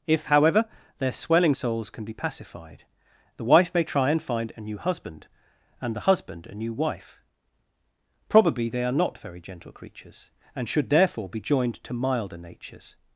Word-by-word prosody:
If, 155 -1 +2
however, 160 +9 +5 0.3
their 130 -1 0
swelling 165 +1 +3
souls 115 -4 -3
can 110 - -10
be 110 - -8
pacified, 80 -7 -9 0.5
the - - -8
wife 175 +7 +6
may 170 -2 +2
try 140 -2 +1
and 160 +1 +1
find 115 -2 -4
a - - -13
new 105 -1 -8
husband, 170 - -5 0.5
and 115 -2 -4
the 105 - -6
husband 130 - 0
a - - -15
new 115 +2 -5
wife; 155 +6 -5 1.1
probably 170 - +5
they 125 +1 -3
are 125 - -1
not 175 +6 0
very 90 0 -13
gentle 90 0 -14
creatures, - - -18 0.2
and 120 -3 -5
should 150 -2 -1
therefore 150 - +3
be 110 +4 -7
joined 125 -1 0
to - - -10
milder 120 -7 -2
natures. 85 0 -15
125 Hz, 175 wpm, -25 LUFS, 110-155 Hz, 1.1 s, wife